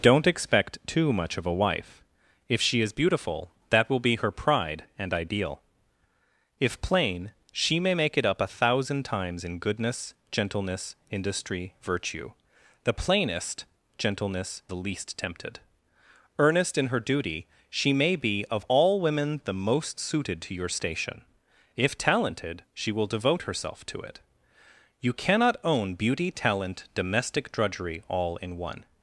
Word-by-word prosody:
Don't 130 +5 +8
expect 180 -1 +3
too 160 -4 +3
much 85 -6 -2
of - - -6
a 90 - 0
wife. 100 +3 -1 0.5
If - - +3
she 120 - +4
is 110 -2 +1
beautiful, 145 - 0 0.2
that 110 0 +6
will 135 -1 +2
be 120 -1 +4
her 105 -2 -1
pride 80 - +1
and 95 -2 -4
ideal. 85 +5 -2 1.0
If - - +1
plain, 90 +3 +1 0.2
she 160 +1 +3
may 185 +1 +3
make 155 -3 +1
it 145 - +4
up 95 - +2
a 95 - +2
thousand 130 +7 +2
times 90 -6 -4
in 85 0 -7
goodness, 115 +5 -3 0.2
gentleness, 95 -3 -3 0.2
industry, 95 -2 -4
virtue 90 -1 -4 0.5
(the - - +2
plainest - - 0 0.3
gentleness 95 -1 -3
the 90 -1 -8
least 95 -2 -6
tempted). - - -7 0.8
Earnest 160 +4 +5
in 135 -3 +2
her 125 -2 0
duty, 110 - -1 0.2
she 140 - +3
may 155 +7 +5
be 105 - 0
of 105 -2 -3
all 180 +10 +6
women 150 -2 0
the 100 - -2
most 110 +11 -1
suited 100 - -2
to 95 - -8
your 90 -1 -4
station. - - -3 0.6
If - - +2
talented, 85 +1 +1
she 110 - -2
will 110 0 0
devote 110 +1 +1
herself - - -6
to - - -7
it. - - -14 0.8
You 125 0 0
cannot 225 - +4
own 110 - +1
beauty, 135 - 0
talent, 95 -2 -1
domestic 120 +9 -1
drudgery 95 -6 -2
all 90 -2 -2
in 90 -1 -9
one. 85 -1 -8
105 Hz, 150 wpm, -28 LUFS, 95-140 Hz, 1.0 s, Don't